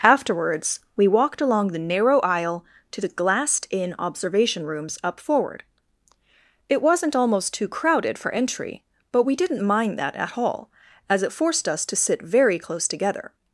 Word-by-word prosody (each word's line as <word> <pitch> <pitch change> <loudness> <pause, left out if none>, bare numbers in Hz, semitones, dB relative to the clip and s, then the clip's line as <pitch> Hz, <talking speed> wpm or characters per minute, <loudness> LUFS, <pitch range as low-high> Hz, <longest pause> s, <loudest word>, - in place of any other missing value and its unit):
Afterwards 210 - +3 0.2
we 200 -1 +5
walked 255 +9 +2
along 215 -7 +2
the 165 -3 -5
narrow 205 +12 +3
aisle 170 -1 -1 0.3
to 215 - -9
the 190 - -1
glassed 190 +13 +1
in 180 -2 -4
observation 185 +1 0
rooms 155 0 -7
up 175 - -4
forward. 315 +12 -1 1.0
It 275 - +1
wasn't 320 -2 +3
almost 210 -6 +1
too 205 - -3
crowded 320 +4 0
for - - -4
entry, 250 +4 -4 0.3
but 245 -1 +4
we 275 +1 +1
didn't 285 - -1
mind 210 +1 +1
that - - -3
at - - -5
all, - - -3 0.4
as 195 0 +2
it - - -1
forced 330 +1 0
us - - -1
to - - -5
sit 470 - +2
very 230 -8 +3
close 165 +1 -2
together. 200 +1 -4
210 Hz, 170 wpm, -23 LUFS, 180-275 Hz, 1.0 s, we